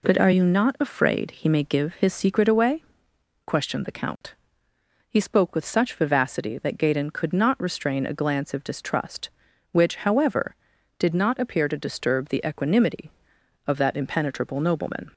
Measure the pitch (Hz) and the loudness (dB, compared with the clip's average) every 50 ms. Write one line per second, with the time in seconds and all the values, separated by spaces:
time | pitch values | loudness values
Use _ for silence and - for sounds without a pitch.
0 | - - 185 185 190 190 185 185 180 180 175 196 214 262 - - 285 - - - | 4 4 4 6 4 6 6 6 4 4 4 4 2 2 0 -2 -6 -6 0 0
1 | - - - - - - - - - 160 156 151 147 - - 143 143 160 - - | 0 2 2 0 -4 -8 -12 -2 0 2 2 2 0 0 0 0 0 -2 -2 0
2 | - 190 - - - 196 - - 208 220 220 220 226 247 294 330 _ _ _ _ | 0 0 0 0 -2 0 2 2 2 4 4 4 2 2 0 -2 _ _ _ _
3 | _ _ _ _ _ _ _ _ _ - - 151 - - - 143 131 - - - | _ _ _ _ _ _ _ _ _ -2 -2 -2 -2 -2 -6 -6 -6 -8 -8 -6
4 | - - - - - - - _ _ _ _ _ _ _ _ _ _ _ _ _ | -6 -6 -6 -10 -14 -20 -20 _ _ _ _ _ _ _ _ _ _ _ _ _
5 | _ _ - 214 196 - - 214 185 - - 160 - - - 220 254 - - - | _ _ 0 0 0 4 2 2 2 2 -2 -6 -6 0 0 0 0 0 0 -2
6 | 160 143 147 135 131 - - - - - 120 139 - 147 - - 156 151 147 147 | 0 2 4 2 2 0 -2 -8 -6 -6 -8 -4 -6 -6 -2 0 0 2 2 0
7 | 143 147 - - - 156 175 185 214 247 - _ 180 180 - - - 143 135 135 | -2 -4 -4 -4 -4 0 0 2 2 2 0 _ -4 -6 -6 -4 -4 -2 -2 -2
8 | 131 - 147 - 147 147 143 139 143 - - 139 - - 139 - - - - 135 | -2 -4 -4 -2 -2 0 0 -2 -4 -4 -6 -8 -6 -8 -10 -10 -6 -4 -4 -4
9 | - - - - - - _ _ _ _ _ _ _ _ - 170 170 175 - - | -4 -6 -12 -14 -14 -14 _ _ _ _ _ _ _ _ 2 2 2 2 0 -2
10 | - 202 208 262 311 262 - - - - - _ _ _ _ _ _ _ _ _ | -2 0 2 2 2 2 0 -2 -4 -4 -10 _ _ _ _ _ _ _ _ _
11 | - 170 165 180 196 220 262 - 247 - - 170 151 143 151 143 - 139 - - | 0 0 2 2 0 0 0 -2 -4 -2 0 0 0 0 -2 -4 -6 -8 -8 -4
12 | - 127 127 131 139 - - - - 156 - - 143 147 185 247 220 - - - | -2 0 0 0 0 -2 -4 -4 -4 -6 -6 -4 -2 2 2 4 2 2 0 -6
13 | - - _ _ _ _ _ _ _ _ _ _ _ - 143 139 139 131 - 147 | -14 -20 _ _ _ _ _ _ _ _ _ _ _ -4 -2 0 0 0 0 -2
14 | 135 - - 160 151 143 - - - - 135 139 156 170 170 147 - - - - | -6 -2 -2 -2 -2 -2 -4 -4 -6 -4 -2 -2 0 0 0 -2 -4 -6 -8 -10
15 | - - _ | -10 -12 _